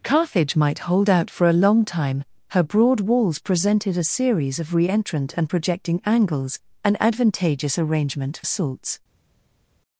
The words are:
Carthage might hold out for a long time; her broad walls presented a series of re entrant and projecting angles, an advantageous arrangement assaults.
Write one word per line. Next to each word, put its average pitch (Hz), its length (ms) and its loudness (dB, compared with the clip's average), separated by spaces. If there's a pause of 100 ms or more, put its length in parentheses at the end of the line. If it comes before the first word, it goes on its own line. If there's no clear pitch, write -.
Carthage 254 520 0
might 151 240 2
hold 190 300 0
out 180 200 2
for - 180 2
a 170 120 4
long 208 260 4
time; 143 380 -4 (260)
her 180 140 2
broad 220 380 2
walls 208 360 0
presented 190 600 0
a 175 60 -2
series 160 560 -2
of 160 140 -6
re 170 160 2
entrant 175 480 -2
and 160 120 0
projecting 170 580 -2
angles, 165 520 0 (260)
an 208 160 2
advantageous 196 800 0
arrangement 147 640 -2
assaults. - 580 -6 (1000)